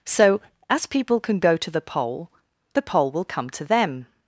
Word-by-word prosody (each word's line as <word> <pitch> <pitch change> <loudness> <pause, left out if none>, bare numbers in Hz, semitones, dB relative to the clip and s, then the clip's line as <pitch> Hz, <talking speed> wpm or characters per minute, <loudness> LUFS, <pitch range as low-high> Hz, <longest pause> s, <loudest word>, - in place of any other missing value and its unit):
So, 205 -1 +6 0.3
as 270 +5 +2
people 245 -4 0
can 215 -3 -1
go 170 -2 +5
to 185 - -5
the 160 -1 -2
pole, 130 +8 -5 0.4
the 280 - +2
pole 140 - +1
will 170 +5 -3
come 125 - -6
to 155 - -9
them." 150 - +1
185 Hz, 195 wpm, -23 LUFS, 155-230 Hz, 0.4 s, So